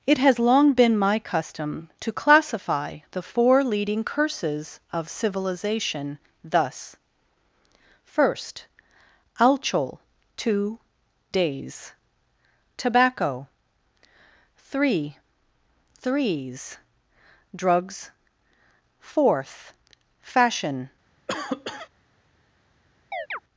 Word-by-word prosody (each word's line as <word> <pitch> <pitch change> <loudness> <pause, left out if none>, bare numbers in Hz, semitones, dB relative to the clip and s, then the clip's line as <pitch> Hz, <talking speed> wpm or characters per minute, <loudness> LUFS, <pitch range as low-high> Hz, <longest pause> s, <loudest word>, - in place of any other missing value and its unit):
It 295 +1 +6
has 265 -2 +5
long 270 +5 +6
been 240 -3 +5
my 205 +2 +2
custom 160 -4 -5
to 225 - -4
classify 240 - +3
the 185 - -5
four 245 +8 +4
leading 210 -2 -1
curses 170 - -3
of 165 -1 -5
civilization 190 -7 -3 0.3
thus: - - -1 1.1
first, - - -1 0.7
alchol; 265 +3 +2 0.4
two 210 0 -2 0.5
days, 150 - -3 0.8
tobacco; 245 - +2 1.2
three 185 - -1 0.8
threes, 180 - -3 0.8
drugs; 185 +1 0 0.9
fourth, 305 - 0 0.5
fashion. 150 - +1
210 Hz, 65 wpm, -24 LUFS, 160-250 Hz, 1.2 s, It